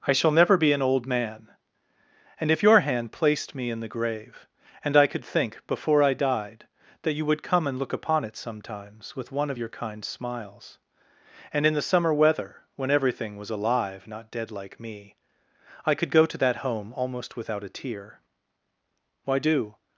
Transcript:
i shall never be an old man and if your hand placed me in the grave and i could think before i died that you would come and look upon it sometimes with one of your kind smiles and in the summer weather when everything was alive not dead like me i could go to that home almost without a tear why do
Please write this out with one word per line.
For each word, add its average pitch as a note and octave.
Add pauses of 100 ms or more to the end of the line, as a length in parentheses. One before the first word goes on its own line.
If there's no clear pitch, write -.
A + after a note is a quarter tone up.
i D3
shall D#3
never E3+
be D#3
an C#3+
old C3
man A2 (880)
and D3+
if D#3
your G#3+
hand B2
placed -
me B2
in A2+
the A2+
grave A2+ (360)
and C#3+
i C#3+
could C#3
think -
before D3
i C#3
died A2 (380)
that D#3+
you D3+
would D3+
come E3+
and C3
look C3
upon D3+
it A2
sometimes G#2+
with C3
one C#3+
of B2+
your A#2
kind G#2+
smiles A2+ (760)
and D3+
in D#3
the D3+
summer E3+
weather D3 (140)
when C3+
everything B2
was G#2
alive G#2
not A2
dead A2+
like G2
me G#2 (680)
i D3+
could C#3+
go D#3+
to D#3
that B2+
home A2+
almost B2+
without G#2+
a G2
tear G#2+ (1040)
why C3+
do C3 (220)